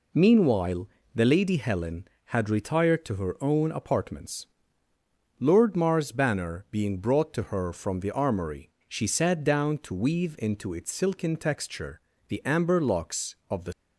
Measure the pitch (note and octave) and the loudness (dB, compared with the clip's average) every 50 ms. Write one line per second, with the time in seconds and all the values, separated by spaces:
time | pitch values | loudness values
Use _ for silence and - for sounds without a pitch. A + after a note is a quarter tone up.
0 | _ _ _ D3 F3 A3 A#3+ A3 F#3 C3+ A2+ F#2+ F2 F2+ F2+ F2+ G2 - _ _ | _ _ _ 4 6 8 8 6 6 4 4 2 0 -2 -2 -4 -6 -10 _ _
1 | _ _ _ A2+ A#2 B2 D3 F#3 G3+ F3+ F#3 C#3+ G#2 A#2+ G2+ F2 E2+ E2 E2 E2+ | _ _ _ 2 4 4 6 4 4 0 -2 -2 0 -2 -2 -2 -2 -4 -6 -8
2 | G2 _ _ _ _ - - A#2 G#2+ G2+ G#2+ G#2+ - - D3+ D#3+ E3+ E3 E3 D#3+ | -10 _ _ _ _ -4 -2 -2 0 2 0 -2 0 0 0 2 2 2 2 0
3 | - - A2 F#2+ G2 F2+ - - C3+ C#3 D3+ D#3 D#3 D#3+ D#3+ - - - C#3 G#2 | -2 -6 -6 -4 -4 -4 -4 -2 -2 0 2 2 0 0 -4 -6 -2 0 0 0
4 | - - - C#2+ C#2+ - - - - _ _ _ _ _ _ _ _ _ _ _ | 0 -4 -10 -12 -10 -12 -12 -12 -14 _ _ _ _ _ _ _ _ _ _ _
5 | _ _ _ _ _ _ _ _ B2 C#3+ F3+ G#3+ A#3+ G#3+ F3+ F3+ E3 E3 E3 D#3+ | _ _ _ _ _ _ _ _ 2 4 6 6 6 4 2 0 2 2 2 0
6 | D3 B2+ A2+ B2 C3+ B2+ G#2 F#2+ F2 E2+ E2+ F2+ - _ - G#2+ G#2 G2+ G2 F#2 | -2 -2 -2 0 0 2 2 0 -2 -4 -6 -10 -12 _ -4 -2 0 0 -2 -2
7 | F#2 A#2 C3+ D3+ D#3+ D#3 - B2 F#2+ - G#2+ G2 F2+ F2 E2 - - G#2 F#2+ F#2 | 0 2 2 2 2 0 -4 -6 -6 -4 -4 -4 -4 -4 -6 -6 -4 -4 -4 -2
8 | F#2 G2+ - C3 C#3+ C#3 A2+ F#2+ E2+ D#2 D2 C#2+ C#2+ _ _ _ _ _ - - | -4 -4 -2 0 0 0 0 0 -2 -4 -8 -10 -14 _ _ _ _ _ -6 -4
9 | G#2+ G2+ - - D#3+ F3 F#3 D#3+ C#3 D3 D3 D3 D3 D3+ D3+ D3 - - F#2+ F2+ | -2 -2 0 0 0 0 0 0 0 0 0 2 0 -2 -2 -4 -6 -8 -4 -2
10 | G#2+ C#3 E3 F3 F3+ E3 D3+ - A2+ G#2+ G#2 - - G2 E2+ E2+ - - - - | 0 0 0 0 -2 -4 -4 -4 -4 -4 -2 -2 -6 -8 -8 -6 -8 -8 -4 -2
11 | F#3 F#3+ F#3 - - E3 D#3+ D#3 - D#3+ C#3+ - - - - - E2+ C#2+ - - | -2 -2 -2 -2 -4 -4 -4 -2 -2 -4 -4 -4 -8 -10 -10 -10 -10 -12 -12 -16
12 | _ _ _ _ _ _ G2+ - - B2+ D3 E3+ F3 E3 F3+ F3 D3+ A#2+ F#2+ E2+ | _ _ _ _ _ _ -8 -6 -2 -2 0 0 2 2 2 2 2 2 0 0
13 | D#2+ _ - - - - - _ _ _ G#2 F#2 F2 - - _ _ _ _ | -2 _ -8 -8 -8 -8 -12 _ _ _ -8 -6 -6 -10 -12 _ _ _ _